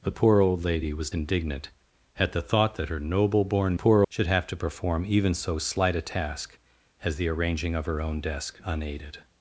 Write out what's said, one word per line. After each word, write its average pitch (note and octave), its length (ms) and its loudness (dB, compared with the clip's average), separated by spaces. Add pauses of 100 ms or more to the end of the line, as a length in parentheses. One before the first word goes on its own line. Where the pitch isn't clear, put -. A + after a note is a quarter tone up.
The F#2+ 80 -2
poor G#2+ 280 4
old F#2 240 4
lady E2 300 -2
was D#2 180 -6
indignant D#2 560 -4 (500)
at F#2 140 2
the E2+ 80 -2
thought G#2+ 360 2
that D2+ 120 -4
her D#2 120 -6
noble G2 440 2
born F#2+ 340 0
poor G#2+ 340 6
should G2 180 -2
have F#2 200 2
to F2+ 100 -8
perform E2 480 -2
even G2 300 2
so E2 240 -4
slight F2+ 380 0
a E2+ 40 0
task - 580 -8 (440)
as D#2+ 140 -2
the E2+ 120 -2
arranging E2 460 -2
of D#2 120 -4
her D#2 140 -2
own D#2 200 -4
desk D2+ 440 -8
unaided. D2+ 540 -6 (220)